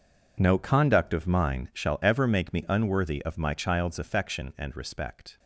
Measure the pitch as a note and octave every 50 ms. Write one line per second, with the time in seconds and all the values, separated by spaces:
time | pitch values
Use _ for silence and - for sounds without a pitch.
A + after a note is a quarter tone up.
0 | _ _ _ _ _ _ _ - G2+ F2+ F#2+ F#2 - - C3+ C#3 D3+ C#3+ A2 F2+
1 | E2 - - E2 D2+ F2+ F2+ F2+ E2+ C#2+ C2 B1+ B1+ - _ - - - D2 -
2 | - G2+ A#2 C3+ C3+ A#2+ G#2+ F#2+ E2+ - - E2+ - - F#2+ G#2+ A2+ G2+ F#2+ F#2+
3 | F#2 D#2+ D2+ C#2+ - D#2 - - D#2 D2+ D2 - - F#2 F2 F2 F2 F2 - -
4 | D#2+ - - G#2 F2 - - - C2+ C2+ - - D2 C#2 C2 C2 C2 - - -
5 | D2 A#1 - _ - - - _ _